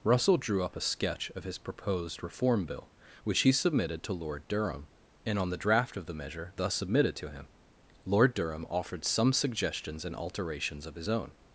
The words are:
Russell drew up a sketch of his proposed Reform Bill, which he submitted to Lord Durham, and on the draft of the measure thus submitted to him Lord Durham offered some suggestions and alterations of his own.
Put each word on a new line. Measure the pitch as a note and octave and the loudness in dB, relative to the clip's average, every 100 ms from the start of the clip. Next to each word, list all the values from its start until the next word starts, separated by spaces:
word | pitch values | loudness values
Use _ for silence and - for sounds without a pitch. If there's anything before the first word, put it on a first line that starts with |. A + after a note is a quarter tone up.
Russell | G#2 B2 - E3+ | 6 4 6 4
drew | - G2 | 4 0
up | F2+ | 0
a | - | -2
sketch | - - F#2 E2+ - | -6 -2 -2 -2 -6
of | F#2 | -6
his | F2+ - | -8 -8
proposed | - - - F#2 E2+ - | -8 -6 -2 -2 -2 -8
Reform | F2 - B2+ A2+ | -10 0 2 2
Bill, | D#2+ C#2 - - - - | 0 -6 -10 -20 -20 -6
which | G#2+ F#2+ | -2 4
he | C3 | 4
submitted | C3 F3+ D3 F#2 D#2+ | 4 2 2 0 -4
to | - | -4
Lord | F2+ D#2+ C#2+ - | -4 -4 -6 -2
Durham, | G#2 G2+ C#2 D2 - - _ A2+ | -2 0 -4 -10 -20 -20 _ -2
and | G#2 | 0
on | F#2 | 0
the | F2+ | 0
draft | G2+ A2+ B2+ - | 4 4 4 -6
of | E2 | -6
the | |
measure | D#2 C#2+ D#2+ E2+ - | -6 -6 -8 -8 -2
thus | F#2+ | -2
submitted | - F#2 B2 A2+ - | -2 2 4 4 0
to | D2 | -10
him | - - - - _ - - | -10 -14 -20 -20 _ -20 -12
Lord | - G2+ B2+ | 2 6 6
Durham | A2 E2 D#2+ E2 | 4 -2 -4 -2
offered | F2+ F2+ F2 | -4 -2 -6
some | - - B2 | -2 2 4
suggestions | C3 C3+ A2 F2 - - D#2 | 4 -2 0 -2 -2 -8 -6
and | - | -6
alterations | - - - E2+ D2 - D2 | -6 -6 -4 -4 -4 -4 -6
of | D2 | -10
his | C#2 E2 | -6 -2
own. | A2+ - - - | -2 -2 -14 -20